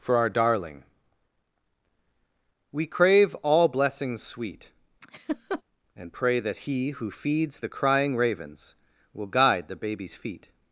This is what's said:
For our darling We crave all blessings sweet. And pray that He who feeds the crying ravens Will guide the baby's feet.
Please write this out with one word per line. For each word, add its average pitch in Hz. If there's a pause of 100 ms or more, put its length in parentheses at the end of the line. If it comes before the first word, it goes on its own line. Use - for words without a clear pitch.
For 123
our 117
darling 98 (1900)
We 151
crave 190
all 156
blessings 131
sweet. - (1200)
And 87
pray 123
that 104
He 135
who 120
feeds 151
the 113
crying 139
ravens 85 (380)
Will 104
guide 98
the 90
baby's 104
feet. - (220)